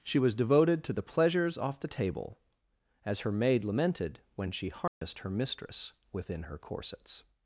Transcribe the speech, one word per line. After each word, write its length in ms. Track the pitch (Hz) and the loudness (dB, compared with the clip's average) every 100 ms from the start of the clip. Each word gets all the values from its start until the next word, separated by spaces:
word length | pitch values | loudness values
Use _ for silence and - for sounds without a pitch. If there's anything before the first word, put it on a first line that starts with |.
She 160 | - 147 | 2 4
was 160 | 127 | 4
devoted 480 | 107 117 143 160 165 | 2 6 6 6 4
to 100 | - | 0
the 100 | 107 | -4
pleasures 540 | - - 165 175 170 160 | -2 2 4 4 0 0
off 220 | 131 139 | -4 -4
the 80 | 160 | -8
table, 500 | - 95 76 - - _ _ _ _ _ _ | -2 -2 -2 -8 -14 _ _ _ _ _ _
as 160 | 104 101 | -4 -2
her 100 | 110 | 0
maid 320 | 104 123 123 | 2 4 4
lamented 560 | 101 107 175 180 82 71 _ | 2 2 2 0 -4 -6 _
when 160 | - 95 | -6 -4
she 180 | - 95 | -4 -6
harnessed 500 | - 175 _ - - | -4 -6 _ -10 -8
her 100 | 95 | -4
mistress 640 | 98 131 - - - - _ _ | -2 -2 -4 -8 -10 -10 _ _
within 320 | 95 - 85 | -8 -6 -6
her 140 | 80 78 | -6 -10
corsets. 680 | - - - - - - _ _ | -8 -8 -8 -10 -12 -12 _ _